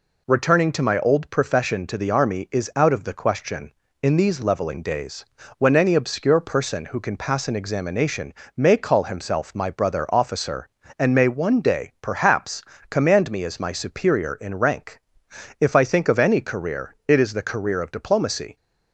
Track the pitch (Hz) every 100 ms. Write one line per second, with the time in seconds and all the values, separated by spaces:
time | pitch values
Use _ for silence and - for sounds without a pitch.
0 | _ _ - 127 - 170 160 147 123 104
1 | 117 147 156 - 139 127 - 101 90 107
2 | 101 113 127 92 - 127 113 139 160 123
3 | 95 - 113 101 - 78 71 _ _ _
4 | 139 156 202 151 104 92 82 73 85 76
5 | 69 - - _ - - 131 147 185 165
6 | 127 - 135 160 170 139 135 87 78 123
7 | 113 101 - 139 - 110 98 104 90 95
8 | 151 - 71 - - - 147 220 - 117
9 | - 90 - 82 - 101 95 - 98 82
10 | 76 117 120 - - 67 - _ - -
11 | 131 131 127 123 180 254 131 80 - _
12 | - 95 190 139 - - - - - 143
13 | 147 202 156 104 85 - 90 87 - -
14 | 185 127 76 73 101 95 127 - - -
15 | _ _ _ - - - 143 139 131 175
16 | 160 117 147 202 - 104 85 69 64 _
17 | - 143 117 107 - 113 101 92 85 92
18 | - 214 165 - - - _ _ _